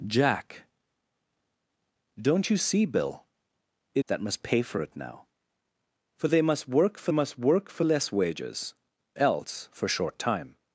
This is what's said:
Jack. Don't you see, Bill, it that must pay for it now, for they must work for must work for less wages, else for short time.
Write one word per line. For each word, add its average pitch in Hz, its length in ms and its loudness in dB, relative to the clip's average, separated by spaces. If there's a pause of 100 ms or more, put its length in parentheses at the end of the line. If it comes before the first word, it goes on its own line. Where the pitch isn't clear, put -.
Jack. 117 560 0 (1600)
Don't 151 300 2
you 208 80 2
see, 208 280 2
Bill, 76 400 -2 (680)
it 135 140 2
that - 120 -2
must 104 220 -6
pay 120 200 2
for - 200 -4
it - 140 -10
now, 62 300 -12 (880)
for - 100 -4
they 160 160 4
must 156 260 0
work 156 300 2
for - 160 -2
must 151 280 0
work 151 320 2
for - 160 -2
less 156 260 0
wages, 80 640 -4 (440)
else 113 540 -2
for - 140 -4
short 87 320 -4
time. 85 380 -4 (180)